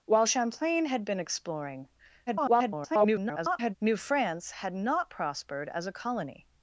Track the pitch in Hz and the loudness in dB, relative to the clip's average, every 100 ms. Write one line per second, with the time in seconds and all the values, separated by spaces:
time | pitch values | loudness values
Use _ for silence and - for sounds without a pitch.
0 | - 220 226 269 233 - 320 330 311 254 | 4 4 6 2 0 0 0 2 2 0
1 | 208 190 165 - - 156 143 135 135 _ | -2 -4 -4 -6 -4 -4 -4 -8 -14 _
2 | - - - 233 269 233 247 156 143 320 | -20 -10 -4 0 4 4 4 -2 0 4
3 | 214 214 202 302 170 359 233 190 214 214 | 4 4 0 -2 -2 0 -2 0 0 0
4 | - 277 208 165 - - 190 185 214 320 | 0 0 2 -2 -8 -8 -6 -2 -2 -2
5 | - - 160 139 - 143 147 170 180 - | -4 -4 -4 -4 -8 -8 -4 -6 -6 -6
6 | 240 240 147 - _ _ | -4 -4 -6 -10 _ _